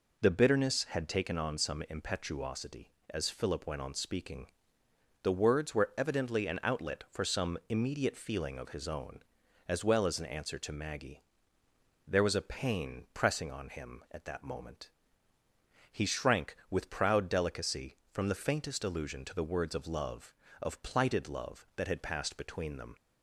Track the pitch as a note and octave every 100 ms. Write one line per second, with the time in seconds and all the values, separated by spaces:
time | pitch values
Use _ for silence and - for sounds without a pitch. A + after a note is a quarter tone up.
0 | _ _ G2+ F2 B2 C#3 C3+ - - -
1 | - F#2+ F#2 E2+ D#2 D2+ - D2+ D2+ D#2+
2 | - F#2+ - D2 C2 B1+ - - - _
3 | - D#2+ - - G#2 D#2+ - D2 C2+ C#2+
4 | - F#2 - C#2 C2+ _ _ _ _ _
5 | _ _ G2 F#2 A2 C3+ D3+ A2+ G2+ -
6 | C3+ C#3 B2+ A2+ F#2+ E2+ - B2+ D#2+ -
7 | - - F#2+ - F2 E2+ _ A2 B2 D3
8 | C3 - - G#2 D2 C2 B1+ E2+ D#2 D2+
9 | B1+ - _ _ _ _ - F2 G#2 A2+
10 | F#2 D#2 D2+ D2 D2+ C#2 - D2+ D#2 D2
11 | C2+ C#2+ _ _ _ _ _ _ _ _
12 | - G2 G#2 G2+ - - C3 G2 C2+ B1+
13 | - - G#2+ - D2+ C2+ C#2 - B1 A#1+
14 | - - - C#2+ - B2+ A#1+ - - _
15 | _ _ _ _ _ _ _ _ - -
16 | G#2 - C3 G#2+ D2+ - - F#2 - -
17 | F#2+ G#2+ F#2 F#2 F2 - E2 - C2+ -
18 | _ - G2 F#2 - D3 C#3+ - G#2 E2+
19 | D2 C#2 F2 - D#2+ F2+ D#2+ D#2 E2 D#2+
20 | C2+ A#1 - _ - - - - - B2+
21 | B2+ G2+ C#2+ C2 A#1+ - - - F#2 D#2+
22 | - D#2 - - - - D#2+ C#2 A#1+ G#1+
23 | _ _